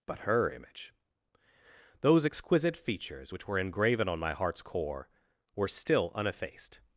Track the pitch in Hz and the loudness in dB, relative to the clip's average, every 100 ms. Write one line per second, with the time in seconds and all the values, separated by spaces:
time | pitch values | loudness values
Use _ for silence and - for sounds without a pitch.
0 | - 80 - 117 90 64 - - - _ | -8 -6 2 2 2 -2 -16 -16 -16 _
1 | _ _ _ _ _ _ - - - _ | _ _ _ _ _ _ -20 -20 -20 _
2 | 135 165 147 - - 170 165 160 - 95 | 4 6 4 -2 2 2 2 -2 -4 -4
3 | - 69 69 92 - 98 95 90 110 117 | -6 -12 -10 -10 -2 -2 -2 2 2 4
4 | 98 82 80 76 90 - - 90 76 67 | 0 0 -2 0 -2 -2 -6 -4 -4 -6
5 | - _ _ _ _ - 98 - - 143 | -12 _ _ _ _ -4 -4 -2 2 2
6 | 85 - 104 - - - - - _ | 2 -2 -4 -4 -10 -10 -18 -18 _